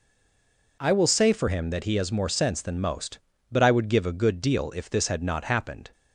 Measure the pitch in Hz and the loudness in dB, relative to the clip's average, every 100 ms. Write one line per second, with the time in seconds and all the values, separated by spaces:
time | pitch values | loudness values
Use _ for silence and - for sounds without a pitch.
0 | _ _ _ _ _ _ _ _ 139 196 | _ _ _ _ _ _ _ _ 0 2
1 | 165 - 220 214 107 92 82 87 101 104 | 4 4 2 2 0 0 -2 -2 0 0
2 | 92 107 95 - 143 90 - 87 92 69 | 0 -2 -2 -2 -2 -2 -6 -4 -4 -4
3 | - - _ _ _ 123 123 120 110 113 | -10 -14 _ _ _ 4 4 4 4 2
4 | 90 87 113 90 131 127 73 90 - 110 | 0 0 0 0 -2 0 -2 -8 -4 -4
5 | - 85 90 80 - 120 - 57 - _ | -2 -2 -2 -4 -2 -4 -4 -16 -18 _
6 | _ | _